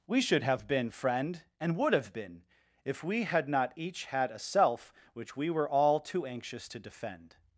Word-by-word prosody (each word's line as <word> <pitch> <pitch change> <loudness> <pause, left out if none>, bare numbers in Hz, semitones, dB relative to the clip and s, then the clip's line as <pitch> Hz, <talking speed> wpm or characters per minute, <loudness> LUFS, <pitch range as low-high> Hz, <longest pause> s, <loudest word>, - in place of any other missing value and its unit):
We 255 +5 +3
should 255 - +3
have 130 -6 0
been 130 -4 +1
friend, 135 +8 -2 0.2
and 165 +1 -1
would - - +2
have 110 -8 +2
been, 90 -6 -11 0.4
if 135 +2 -6
we 210 +8 0
had 165 -7 +1
not 135 -3 +1
each 170 +2 -7
had 130 -2 -1
a 110 - -13
self - - +2 0.2
which 115 +2 -12
we 150 +4 -1
were 155 -3 0
all 145 +2 +5
too 155 +3 -4
anxious 120 -1 -9
to 120 - -11
defend." 100 -6 -13
135 Hz, 200 wpm, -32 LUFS, 120-160 Hz, 0.4 s, all